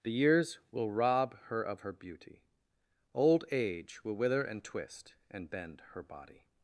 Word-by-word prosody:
The 115 - -3
years 155 +7 +4
will 110 - -2
rob 125 +4 +2
her 115 -1 -4
of 100 -3 -6
her 100 -1 -8
beauty. 85 -2 -17 0.7
Old 160 +1 +5
age 110 -11 -3
will 110 -1 -4
wither 125 +5 +2
and 110 -6 -7
twist - - -10
and 90 -5 -11
bend 85 -4 -10
her - - -11
body. - - -19
115 Hz, 165 wpm, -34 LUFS, 100-130 Hz, 0.7 s, Old